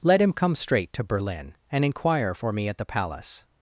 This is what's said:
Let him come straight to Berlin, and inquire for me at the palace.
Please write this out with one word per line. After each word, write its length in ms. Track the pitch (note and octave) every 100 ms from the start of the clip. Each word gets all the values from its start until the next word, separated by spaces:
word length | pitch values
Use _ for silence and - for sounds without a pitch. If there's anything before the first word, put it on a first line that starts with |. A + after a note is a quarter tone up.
Let 180 | E3 G3
him 120 | G3+
come 220 | - F3+
straight 380 | D#3+ - A#2+ F2
to 100 | -
Berlin, 500 | G#2+ G2+ G2+ E2+ C#2 - _
and 140 | C#3
inquire 480 | C#3+ - E3 D#3+ G#2
for 220 | F2 A#2
me 160 | G#2+ G#2
at 100 | G#2
the 60 |
palace. 600 | A2 G#2+ F2+ D2+ - - _ _